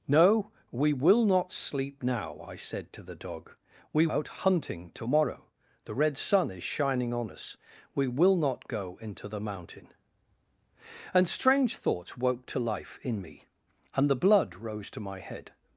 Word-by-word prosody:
"No, 190 +9 +6 0.2
we 145 +5 +2
will 185 - +5
not 185 -2 +3
sleep 140 0 -3
now," 110 - -2
I - - -10
said - - -7
to - - -12
the - - -10
dog, - - -10 0.4
"we 160 +2 +5
out 155 -1 -1
hunting 145 - -1
tomorrow; 145 +4 0 0.3
the - - -7
red 150 -1 +1
sun 195 -3 +3
is 95 -2 -10
shining 130 -4 0
on 120 -2 -3
us, - - -11 0.4
we 135 -1 +1
will 175 +10 +5
not 140 -7 -1
go 95 -6 -5
into 105 -2 -9
the 105 0 -6
mountain."... 100 -5 -8 1.2
And 185 -1 +6
strange 260 +1 +4
thoughts 90 0 -3
woke 125 0 -1
to - - -3
life 110 -4 -4
in 110 -6 -3
me, 80 -4 -15 0.5
and 140 +1 +3
the 140 - +4
blood 190 - +4
rose 105 +1 -7
to - - -9
my 95 -2 -7
head. - - -11
130 Hz, 165 wpm, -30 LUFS, 105-165 Hz, 1.2 s, No